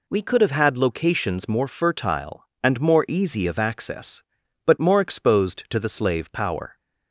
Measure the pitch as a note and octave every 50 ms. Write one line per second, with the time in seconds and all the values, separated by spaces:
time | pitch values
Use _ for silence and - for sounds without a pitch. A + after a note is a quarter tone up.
0 | _ _ - G#3+ G3+ - B3 A#3+ A3 D#3 C3+ D3+ D3+ D3 B2+ B2 C3 B2 - -
1 | - E3+ F3 - - G2+ F2+ F2+ - - G#2+ A#2 C3+ C3 - - E3+ E3+ E3 -
2 | - G2 D#2+ C#2+ C#2+ D2+ - - _ _ _ _ - B2+ C3+ A#2+ D3 E3 E3 D#3
3 | - - D#3 F3+ G3 E3 - A2 F2+ E2+ E2 - G#2+ A2 A2+ - - - - -
4 | - - - - _ _ _ _ _ _ _ _ _ - D#3+ - D#3+ F3 G3 G3+
5 | F#3+ - - - _ B2 A2 G2+ F#2+ F#2 - - - _ - A2 G2+ A2 - -
6 | A2 F#2+ E2+ E2 D#2+ - - - G#2+ F#2 E2 - - - - _ _ _ _ _
7 | _ _